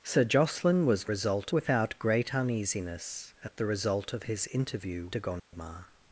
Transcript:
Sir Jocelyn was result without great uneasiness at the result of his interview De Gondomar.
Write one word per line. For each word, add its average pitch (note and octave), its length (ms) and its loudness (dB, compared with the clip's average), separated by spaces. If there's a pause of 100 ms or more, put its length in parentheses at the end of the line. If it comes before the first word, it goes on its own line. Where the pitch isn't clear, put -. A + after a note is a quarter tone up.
Sir - 200 2
Jocelyn D#3+ 600 4
was G#2+ 200 4
result G2+ 480 0
without B2+ 460 2
great A2+ 360 2
uneasiness G#2 960 -2 (120)
at - 120 -12
the A2+ 80 0
result G2+ 480 0
of A#2 120 -6
his G#2+ 240 -2
interview F#2 640 -4
De A2+ 100 -4
Gondomar. F2 680 -8 (260)